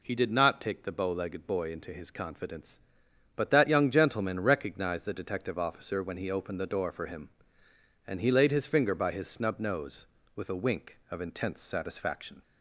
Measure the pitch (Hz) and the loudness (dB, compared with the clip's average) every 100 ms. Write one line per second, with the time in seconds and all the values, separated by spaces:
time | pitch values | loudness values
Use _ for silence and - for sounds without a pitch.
0 | - 120 117 120 139 - 113 98 - 85 | -4 0 2 6 6 4 -4 -4 -6 0
1 | 92 87 87 87 76 92 82 82 - 87 | 0 0 -2 -6 -2 -2 -2 -6 -10 -12
2 | 85 - 85 - 87 80 - - _ _ | -10 -8 -8 -6 -8 -8 -12 -20 _ _
3 | _ _ _ - 110 143 147 147 143 135 | _ _ _ -4 4 6 6 4 6 6
4 | 156 110 95 92 104 139 104 87 92 85 | 4 2 -2 0 4 4 2 -4 -4 -2
5 | - 92 87 98 - 85 85 - - 98 | -4 -6 -4 -6 -4 -4 -4 -4 -4 -4
6 | 92 92 92 95 - 92 95 98 90 - | -4 -6 -4 -4 -4 -6 -2 -2 -2 -4
7 | 80 80 76 _ _ _ _ _ _ _ | -8 -8 -14 _ _ _ _ _ _ _
8 | - 95 117 127 143 143 - 156 110 90 | -10 0 4 6 6 2 2 2 2 2
9 | 92 87 92 - 113 104 107 87 71 - | 0 -2 -8 -2 -4 -2 -4 -4 -6 -12
10 | - _ _ - 95 92 123 101 - - | -20 _ _ -10 -6 -2 0 -2 -6 -20
11 | _ 85 87 - 85 - - 90 80 - | _ -8 -8 -4 -6 -6 -6 -6 -4 -4
12 | 90 - - 69 _ _ | -4 -6 -12 -18 _ _